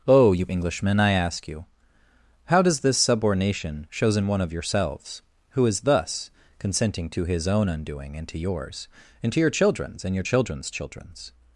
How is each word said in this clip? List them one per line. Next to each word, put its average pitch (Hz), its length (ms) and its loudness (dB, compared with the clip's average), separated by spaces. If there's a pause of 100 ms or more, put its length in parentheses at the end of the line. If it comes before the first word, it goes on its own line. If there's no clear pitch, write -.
Oh, 131 260 8
you 90 160 0
Englishmen, 90 500 0
I 104 120 4
ask 87 360 0
you 78 180 -12 (800)
how 180 180 4
does 175 180 2
this 135 160 2
subornation 98 920 0
shows 107 260 0
in 98 100 0
one 101 140 0
of 85 100 -2
yourselves, 85 720 -4 (300)
who 127 160 2
is 101 140 0
thus 123 500 0 (260)
consenting 95 540 -2
to 90 140 -2
his 85 220 -2
own 101 220 2
undoing 73 480 -8
and 80 120 -8
to 82 100 -8
yours, 85 480 -6 (340)
and 117 120 -2
to 156 60 0
your 156 120 4
children's 170 520 -2
and 95 120 -2
your 95 80 -2
children's 98 500 -2
children's? - 640 -14 (220)